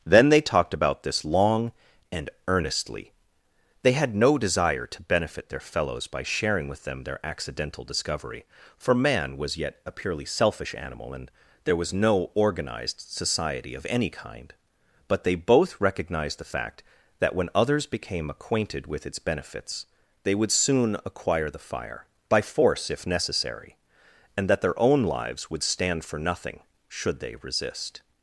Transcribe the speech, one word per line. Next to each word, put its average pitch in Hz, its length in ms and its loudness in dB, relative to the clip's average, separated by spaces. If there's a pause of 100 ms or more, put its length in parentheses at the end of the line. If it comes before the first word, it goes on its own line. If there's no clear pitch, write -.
Then 113 240 10
they 151 120 8
talked 90 320 2
about 73 300 0
this - 200 -4
long 107 480 2 (400)
and 80 180 -8 (180)
earnestly. 82 640 -2 (720)
They 127 100 8
had 131 220 0
no 127 220 6
desire 82 500 0
to - 140 -14
benefit 82 480 -2
their 67 100 -8
fellows 65 480 -4
by 65 160 -8
sharing 98 440 -2
with 69 160 -12
them 65 200 -10
their 71 200 -8
accidental 76 600 -8
discovery, - 600 -6 (320)
for - 160 2
man 113 440 2
was 71 200 -4
yet 73 280 -6
a 80 60 -8
purely 80 340 -6
selfish - 500 0
animal, 62 380 -12
and 65 180 -12 (320)
there 90 120 2
was 85 180 -4
no 98 420 2
organized 78 640 -2
society 69 760 -4
of 78 140 -12
any 120 200 0
kind; - 460 -14 (520)
but 98 160 0
they 90 120 2
both 123 440 4
recognized 80 600 -2
the - 120 -14
fact 57 360 -8 (340)
that - 160 0
when 90 180 -2
others 143 340 2
became 85 440 -6
acquainted 101 560 -4
with 73 180 -8
its 69 140 -10
benefits, - 680 -8 (360)
they 101 120 0
would 104 180 0
soon 123 420 4 (100)
acquire 80 460 -2
the 71 80 -14
fire, 57 480 -10 (220)
by 107 120 6
force - 480 2
if - 160 -6
necessary, - 720 -4 (600)
and 98 120 0
that 98 120 4
their 92 180 0
own 135 240 6
lives 62 480 -4
would 78 140 -4
stand 90 400 -2
for - 160 -8
nothing, - 420 -4 (260)
should - 300 -4
they 58 160 -10
resist. - 680 -10 (200)